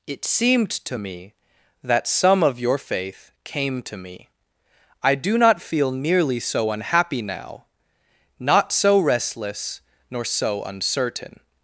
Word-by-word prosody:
It 140 - -7
seemed 240 -2 +3
to 125 - -4
me 95 -2 -10 0.5
that - - +1
some 190 -1 +4
of 130 -5 +1
your 125 +3 +1
faith 95 -6 -7
came 135 -3 -4
to 105 - -10
me. 90 -1 -15 0.7
I 140 +1 +4
do 200 - -1
not 230 -2 +5
feel 145 -5 -1
nearly 140 -2 0
so 110 -1 -1
unhappy 140 +5 0
now; 95 -3 -10 0.7
not - - +3
so 200 -1 +5
restless, 115 - -2 0.3
nor 120 -1 -5
so 105 -2 -2
uncertain." 120 +6 -3
130 Hz, 135 wpm, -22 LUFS, 105-170 Hz, 0.7 s, not